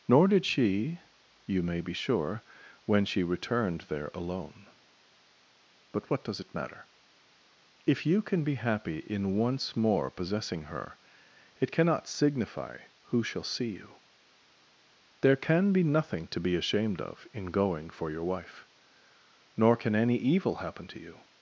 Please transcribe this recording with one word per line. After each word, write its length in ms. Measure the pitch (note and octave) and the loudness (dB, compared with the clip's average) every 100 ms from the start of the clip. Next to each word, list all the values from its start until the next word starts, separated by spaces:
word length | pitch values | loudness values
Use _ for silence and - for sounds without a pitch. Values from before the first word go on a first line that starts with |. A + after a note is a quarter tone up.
| - | 6
"Nor 200 | B2+ G3 | 6 8
did 180 | G3+ | 4
she, 540 | - - A2+ G2 C3 E3+ _ _ _ _ | 2 2 2 2 -2 -6 _ _ _ _
you 180 | - F#2+ | -2 0
may 180 | E2+ E2+ | 0 -2
be 120 | E2+ | -4
sure, 500 | F2 - A2+ D2+ A2 - - - - - | -6 -2 0 0 -6 -10 -20 -20 -12 2
when 200 | G#2 G2 | 2 4
she 180 | G2+ | 0
returned 580 | F2 F2 - A#2 G#2 E2 | 0 -2 0 0 0 -2
there 280 | - D2 D2 | -4 -6 -6
alone. 540 | F2+ F2 F#2 D#2 G#2 G2+ _ _ _ _ _ _ _ _ _ _ _ _ | -6 -6 -6 -8 -14 -20 _ _ _ _ _ _ _ _ _ _ _ _
But 180 | G#2+ - | -6 -2
what 140 | C#3+ | -4
does 160 | - G2+ | -4 -8
it 140 | - | -8
matter? 340 | - B1+ - - _ _ _ _ _ _ _ _ _ - | -6 -6 -10 -20 _ _ _ _ _ _ _ _ _ 0
If 200 | C#3 D3 | 2 2
you 160 | G3 | 2
can 220 | - F#3 | 2 0
be 120 | D3 C3 | 0 0
happy 440 | A#2 G#2+ G2 D#2 | 0 0 -2 -6
in 360 | - G2+ G2 G2 | -4 -2 0 2
once 400 | A#2+ C3+ - - | 0 -2 -4 0
more 340 | A2 F#2+ C2 | 2 2 0
possessing 540 | - F2+ G#2 - F2 | -6 -4 -4 -4 -8
her, 340 | D2+ D#2 G1+ - - - - - - _ | -6 -8 -10 -14 -20 -20 -20 -20 -20 _
it 120 | G3 | -2
cannot 360 | - E3+ D#3 - | 2 2 2 -4
signify 720 | - D3 C#3+ G2 - B1+ A#1+ - _ | 0 2 2 -4 -4 -10 -12 -20 _
who 200 | - A#2+ | -2 -2
shall 200 | A2+ F2+ | -2 -6
see 300 | - - A#2+ | -8 -6 -6
you. 220 | F#2 G2 - _ _ _ _ _ _ _ _ _ _ _ _ | -6 -14 -20 _ _ _ _ _ _ _ _ _ _ _ _
There 140 | C3+ C3+ | 4 4
can 360 | - E3 G3+ | 2 2 4
be 120 | F#3 | 2
nothing 440 | E3 D3+ D3+ - E2+ | 4 2 0 -6 -4
to 120 | - | -2
be 160 | F2 F2 | 0 0
ashamed 460 | - G#2 A2 F#2 | 0 0 0 -2
of 260 | G1+ - - | -6 -10 -12
in 140 | A2 F2+ | -10 -4
going 420 | F#2 G2 D#2+ D#2+ | 0 2 0 -8
for 200 | - E2 | -8 -6
your 140 | D#2 | -4
wife; 420 | E2+ F#2 E2+ - - _ _ _ _ _ _ _ _ - | -4 -4 -8 -20 -20 _ _ _ _ _ _ _ _ 2
nor 180 | A2+ A#2 | 4 4
can 180 | A#2 | 2
any 220 | G#2+ A#2+ A#2+ | 2 2 2
evil 400 | B2+ F3+ A#2 E2+ | 2 2 0 -4
happen 320 | F2 - F2 | -8 -10 -14
to 120 | - | -14
you. 240 | E2 E2 - _ | -16 -18 -20 _